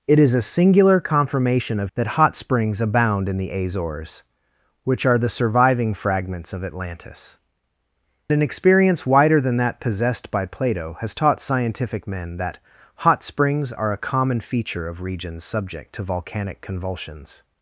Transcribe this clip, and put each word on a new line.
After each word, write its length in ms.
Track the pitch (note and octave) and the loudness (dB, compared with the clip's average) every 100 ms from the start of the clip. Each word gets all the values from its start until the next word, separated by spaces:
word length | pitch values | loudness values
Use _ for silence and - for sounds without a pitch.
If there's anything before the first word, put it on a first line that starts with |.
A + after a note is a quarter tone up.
| - | 4
It 100 | D3+ | 4
is 160 | C#3+ | 6
a 80 | B2 | 4
singular 580 | G#2+ - F#3 F#3+ G3 F#3 | 2 4 6 6 6 4
confirmation 800 | - D3+ C#3 C#3 B2+ B2+ - G#2+ | 2 0 0 0 2 0 0 -4
of 120 | G2+ | -4
that 200 | - A2 | -4 -4
hot 220 | - D#3 - | 2 2 2
springs 420 | - B2 A2 G2+ | 0 0 0 0
abound 480 | A2+ A#2 A#2 G2+ G2 | 0 2 2 0 -2
in 100 | F#2+ | -2
the 140 | F#2+ | -4
Azores, 720 | F#2+ F#2 F#2 E2 D2+ D#2+ - _ _ _ _ _ _ | -4 -2 -2 -4 -6 -10 -14 _ _ _ _ _ _
which 240 | - B2+ C3+ | -2 0 2
are 100 | A#2+ | 2
the 120 | A#2 | 2
surviving 640 | - A#2 A#2+ B2+ B2 A2+ G2+ | 0 2 4 4 4 -2 -2
fragments 580 | G2+ F#2+ F#2 F2 E2 | -2 -2 -4 -8 -8
of 100 | F#2 | -8
Atlantis; 720 | F#2 F2 F2+ E2+ - - - - _ _ _ _ _ _ _ _ - | -8 -8 -10 -10 -14 -14 -14 -16 _ _ _ _ _ _ _ _ -2
an 80 | D3 | 0
experience 640 | D3 - F#3 F#3+ F#3+ F3 B2+ | 2 2 4 6 6 2 4
wider 340 | C3+ D#3 D#3 | 4 6 4
than 160 | C3 A#2+ | 2 0
that 240 | B2 - | -2 -2
possessed 500 | B2 G2+ A#2+ A#2+ - | -2 0 0 -2 -4
by 160 | G#2 F#2+ | -4 -4
Plato 520 | - C3 F#2+ D#2+ F2 | -4 -2 -2 -6 -8
has 140 | A2+ | -6
taught 260 | - D3+ - | 0 2 2
scientific 680 | - C3 A#2+ G#2+ A#2+ G#2+ - | -2 0 -2 -4 -6 -6 -6
men 300 | F#2+ E2+ F2 | -8 -8 -6
that 220 | F2+ - _ _ _ _ | -6 -8 _ _ _ _
hot 280 | E3+ D3+ | 0 2
springs 480 | - - C#3+ D3 C3+ | -2 0 0 0 -4
are 220 | - G#2+ | -4 -4
a 100 | G2+ | -4
common 380 | - C3 C3 A#2+ | -4 -2 0 -2
feature 440 | - B2 G#2+ F2+ E2 | -2 -4 -4 -6 -8
of 140 | E2+ | -8
regions 460 | F#2 F#2 F2 E2 - | -8 -6 -8 -8 -6
subject 480 | A2 F#2+ D#2+ - | -4 -6 -12 -12
to 100 | - | -10
volcanic 560 | F#2+ F2+ - G#2+ G2 - | -4 -6 -4 -8 -8 -10
convulsions. 840 | - F#2 F#2 F2+ - D2+ C#2 - _ _ | -10 -6 -6 -8 -10 -14 -16 -18 _ _